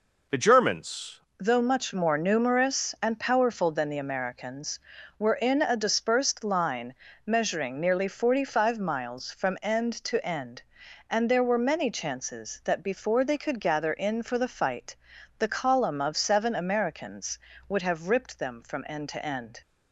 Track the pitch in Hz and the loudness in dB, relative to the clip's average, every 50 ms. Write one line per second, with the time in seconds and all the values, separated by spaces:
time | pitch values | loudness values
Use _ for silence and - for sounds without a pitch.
0 | _ _ _ _ _ _ - 131 - 196 247 262 214 123 92 82 78 - - - | _ _ _ _ _ _ -2 2 8 8 8 8 8 6 0 0 -6 -10 -10 -10
1 | - - - - _ _ _ _ 190 214 240 247 240 240 269 254 - - - 190 | -12 -14 -16 -20 _ _ _ _ 0 2 4 4 4 2 2 0 -2 -4 -2 0
2 | 175 165 147 147 165 190 214 226 240 247 247 247 262 269 269 - - - - _ | 2 2 2 2 2 2 2 4 4 4 4 4 2 2 0 -2 -4 -6 -4 _
3 | - 220 226 214 - - 254 254 254 240 - - 185 170 156 156 151 147 147 143 | -2 -2 -2 -2 0 2 4 4 4 2 2 2 0 2 2 0 -2 0 -2 -4
4 | 139 139 135 131 127 123 123 - - 127 131 139 - - - - _ - - - | -4 -4 -4 -2 -4 -4 -6 -8 -10 -10 -10 -8 -8 -8 -10 -10 _ -20 -20 -20
5 | - - _ _ 208 214 - - 226 254 269 285 311 - 240 220 214 202 - - | -20 -20 _ _ 2 2 2 2 2 2 2 2 2 2 0 0 0 0 0 0
6 | _ 226 226 254 277 - - - - 208 196 180 170 156 131 120 120 123 127 _ | _ 2 2 2 2 0 -4 -2 -2 0 2 2 2 2 0 -4 -6 -10 -12 _
7 | - - - - _ 214 220 233 220 - 185 160 143 123 127 143 165 180 185 180 | -20 -20 -20 -12 _ 0 0 2 2 0 -2 -2 -4 -4 -4 0 2 2 2 2
8 | 190 196 - - 233 240 254 277 269 - - 240 214 226 240 226 196 170 147 131 | 0 -4 -2 0 2 2 2 2 0 0 0 2 2 2 0 0 -2 -2 -2 -2
9 | 123 120 123 131 - - - - - 190 185 - - 202 220 226 233 233 220 - | -4 -6 -8 -8 -12 -14 -8 -2 -2 -2 -2 -2 -4 -2 -2 0 0 -2 -4 -4
10 | _ - 240 - - 175 170 147 131 120 120 - - _ _ - - - - - | _ -2 -2 -2 -2 -2 -4 -4 -6 -8 -12 -18 -20 _ _ -20 -20 -20 -20 -20
11 | - _ - 226 233 220 254 254 247 240 240 240 240 262 302 349 320 233 - - | -8 _ 0 0 2 2 4 2 4 2 2 2 2 2 2 2 0 -2 -2 -2
12 | - 151 127 127 - - 127 113 110 - - - _ - 170 - 170 196 185 - | -4 -4 -4 -4 -8 -10 -10 -10 -12 -14 -14 -6 _ -2 -2 0 0 -6 -6 -4
13 | - 214 220 247 269 262 294 277 - 311 269 214 - 180 156 151 156 160 - - | -2 0 2 2 2 0 -2 -2 -2 -4 -4 0 0 0 0 2 0 -2 -2 0
14 | 190 208 220 233 226 - 254 233 247 247 - - 160 135 123 - _ - - _ | -2 -2 -2 -2 -4 -4 -2 -2 -2 -4 -2 -2 -2 -2 -2 -4 _ -16 -20 _
15 | _ - - - - _ _ _ 226 214 - - - 262 262 262 233 175 147 143 | _ -20 -20 -20 -20 _ _ _ -2 -2 -2 -2 2 2 4 4 2 2 0 0
16 | 139 151 160 - - - 202 208 208 233 220 156 175 180 196 220 202 165 - - | -2 -2 0 -2 0 2 2 2 2 0 -2 -2 -2 0 0 0 0 -2 -4 -8
17 | - 101 98 104 - - - - - - - - - - 196 202 175 180 175 156 | -14 -12 -12 -10 -10 -10 -10 -10 -14 -20 -20 -20 -8 -4 -2 -2 0 0 -2 -2
18 | 165 180 226 262 254 - - _ 151 131 120 113 - - - 139 - - 151 151 | 0 0 0 0 0 -4 -10 _ -8 -8 -8 -10 -12 -8 -8 -8 -6 -6 -8 -8
19 | 147 139 - - - 151 139 127 120 113 123 - _ _ _ _ _ _ | -8 -8 -8 -8 -6 -4 -6 -6 -8 -10 -16 -20 _ _ _ _ _ _